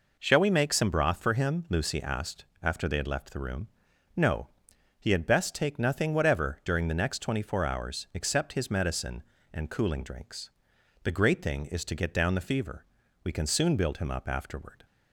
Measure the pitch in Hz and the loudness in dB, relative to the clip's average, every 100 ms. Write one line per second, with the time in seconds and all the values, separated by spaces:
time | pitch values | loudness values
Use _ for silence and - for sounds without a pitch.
0 | _ _ - 147 202 170 147 - 107 80 | _ _ 4 6 6 4 2 2 2 4
1 | 76 85 117 110 135 165 165 85 - 78 | 2 2 0 2 2 0 0 0 0 -4
2 | 73 64 - - - _ 82 - 82 76 | -4 -4 -6 -10 -20 _ -4 -2 -2 0
3 | 69 69 - 73 65 65 110 _ _ _ | -2 -4 -6 -8 -6 -8 -10 _ _ _
4 | _ - 143 58 - _ _ _ _ _ | _ 0 2 2 -6 _ _ _ _ _
5 | 110 92 80 135 - - 147 143 151 - | 0 2 4 2 2 -4 -4 0 -2 0
6 | 156 156 156 104 69 67 - 85 82 80 | 0 2 2 2 0 -4 -2 0 2 0
7 | 120 - - 110 107 101 73 65 60 - | -2 -4 -4 -4 -2 -2 0 -2 -6 -10
8 | - - - 143 - - 123 98 87 - | -10 -8 -2 -2 -2 -6 -2 0 0 -2
9 | 65 60 - _ _ - 78 - 104 71 | -6 -10 -14 _ _ -6 -6 -2 0 -2
10 | 65 64 - - - _ _ _ _ _ | -6 -12 -12 -16 -16 _ _ _ _ _
11 | - 85 107 185 - 69 73 87 - 82 | -4 2 4 4 -2 -4 -4 -6 -6 -4
12 | 85 - 85 92 - 135 110 - _ _ | 0 2 2 2 0 -4 -4 -12 _ _
13 | _ _ - - 78 - 170 123 82 - | _ _ -6 -2 0 2 4 4 0 0
14 | 73 65 - 67 - 69 - - - _ | -4 -4 -4 -6 -6 -12 -12 -20 -20 _
15 | _ | _